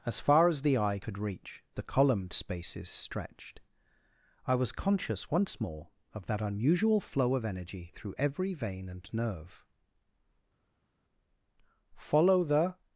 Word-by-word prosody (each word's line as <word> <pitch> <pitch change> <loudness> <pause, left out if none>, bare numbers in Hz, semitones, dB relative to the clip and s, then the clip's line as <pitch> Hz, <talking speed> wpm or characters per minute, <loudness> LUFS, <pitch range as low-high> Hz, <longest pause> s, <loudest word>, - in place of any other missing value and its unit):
As 120 - -1
far 155 +4 +6
as 155 -5 0
the 140 -4 +3
eye 100 -1 0
could 100 0 -8
reach 100 -3 -7
the - - -6
columned 120 -10 +2
spaces 85 -1 -1
stretched. - - -4 0.9
I 130 - +3
was 125 -2 +2
conscious 180 - -1
once 185 +5 +1
more 80 -9 -7 0.3
of 105 -4 -9
that 105 -1 -2
unusual 165 - +2
flow 130 -6 0
of 125 -4 -2
energy 90 -3 -7
through 100 -3 -10
every 145 +8 -1
vein 95 - -6
and 90 +2 -12
nerve. 105 -7 -5 2.3
"Follow 180 +4 +4
the 165 +4 +2
115 Hz, 135 wpm, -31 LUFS, 100-150 Hz, 2.3 s, far